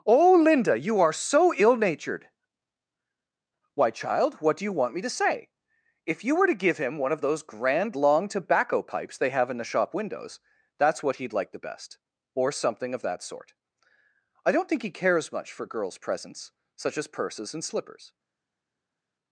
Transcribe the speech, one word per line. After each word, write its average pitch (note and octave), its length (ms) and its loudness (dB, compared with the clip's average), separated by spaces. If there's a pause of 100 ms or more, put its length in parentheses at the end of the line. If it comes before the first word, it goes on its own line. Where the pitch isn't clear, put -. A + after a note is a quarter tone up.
'Oh, D#4 300 8
Linda, D4 460 6
you G3 200 0
are D#3+ 140 4
so E4 420 4
ill A3 200 6
natured.' D#3 540 -2 (1500)
'Why, B2+ 160 4
child, B2 440 -2
what D3+ 220 0
do F3 80 -8
you G#3 80 -4
want B2 220 -2
me F3 60 -4
to A#3+ 80 -6
say? - 400 -4 (560)
If - 180 -6
you C4 120 0
were F#4+ 120 4
to A3 160 -2
give E3+ 140 2
him D3 200 -4
one C3+ 140 -2
of D#3 100 -4
those D3+ 220 -2
grand C3+ 520 -2
long D3 320 2
tobacco F3+ 540 0
pipes F2+ 360 -8
they C#3 120 0
have B2+ 220 0
in B2 60 -6
the A#2 60 -6
shop A2 300 -2
windows, C#3 460 -8 (400)
that's D3+ 240 0
what C3+ 140 -2
he'd B2 160 -8
like G2 180 -2
the F2+ 160 -14
best; - 320 -16 (340)
or C3 180 0
something B2+ 440 -4
of A#2 80 -10
that F2+ 180 -4
sort. - 320 -16 (920)
I F3 80 2
don't E4+ 160 0
think D4+ 140 -2
he G#3+ 80 -8
cares F3 420 0
much G#2+ 200 -8
for A#2 160 -10
girls' G2+ 320 -8
presents, - 520 -8 (240)
such - 220 -6
as D3+ 100 -6
purses G#2 460 -8
and D#3 100 -8
slippers.' - 500 -10 (1200)